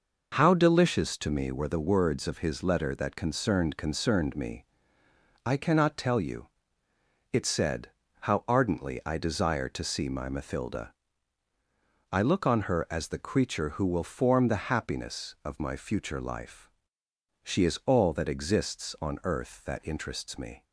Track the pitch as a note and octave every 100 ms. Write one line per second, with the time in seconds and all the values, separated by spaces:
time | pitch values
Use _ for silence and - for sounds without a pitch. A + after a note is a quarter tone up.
0 | _ _ _ - D#3 F3+ E3+ E3+ F3 -
1 | D#2+ - - D2 C2 C2 D2 E2 D2+ G2
2 | E2+ C#2 - D2 E2 C#2 F2+ E2+ C#2+ C2+
3 | C#2 - D#2+ - - F#2+ E2 - D#2 D2
4 | - G2+ D2 C#2+ A#1+ A#1 _ _ _ _
5 | _ _ _ _ A#2+ C#3 - D#3 D3+ -
6 | B2+ A#2+ D2 A#1 - _ _ _ _ _
7 | _ _ _ A#2+ - - E2 B1 - _
8 | _ _ - G2+ - B2 C3 D2+ C2+ B1
9 | - D#2+ E2 D#2 E2+ D2+ C2 - E2+ -
10 | C#2+ C2 C2 C#2 - D#2 B1 B1 A1+ _
11 | _ _ _ _ _ _ _ _ _ _
12 | _ F#2+ A2+ F#3+ C#3 A#2 G2+ E2+ - E2
13 | - F2 - C#3 B2+ - D2+ - G2 F2
14 | E2 - B2 B2+ B2 G#2 - A#2+ - C2+
15 | A#1 - - - D2 C#2+ C#2+ C#2 - G2+
16 | - C#2 B1 A#1 A#1+ - - _ _ _
17 | _ _ _ _ - - E2+ - - B2+
18 | F2+ D#2 D#2 C#2+ D#2 G2+ - - - -
19 | D#2 C#2+ F#2 C#2+ A#1+ - - C#2 - D2+
20 | - - - - A#1 A1 _